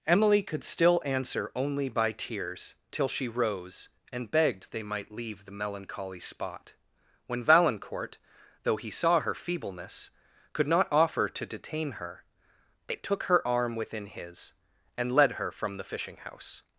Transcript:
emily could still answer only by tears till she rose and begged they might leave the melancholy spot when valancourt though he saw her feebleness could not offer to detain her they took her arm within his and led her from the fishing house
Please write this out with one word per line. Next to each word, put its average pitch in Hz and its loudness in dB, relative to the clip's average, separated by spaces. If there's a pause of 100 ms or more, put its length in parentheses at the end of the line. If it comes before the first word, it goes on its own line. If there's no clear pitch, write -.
emily 208 4
could 151 -6
still 175 4
answer 131 -2
only 139 0
by 113 0
tears 95 -8 (140)
till 139 0
she 127 -4
rose 107 -2 (220)
and 123 -6
begged 147 2
they 113 -6
might 104 -6
leave 107 -8
the 98 -14
melancholy 98 -6
spot - -8 (540)
when 120 -4
valancourt 117 4 (460)
though 113 2
he 107 -6
saw 170 4
her 107 0
feebleness 98 -6 (420)
could 147 2
not 170 4
offer 147 4
to - -6
detain 147 -6
her 87 -10 (640)
they - -4
took - -2
her - 4
arm 120 2
within 107 -4
his 87 -10 (440)
and 123 -2
led 135 6
her 101 -4
from 98 -4
the 95 -8
fishing 95 -8
house - -12 (160)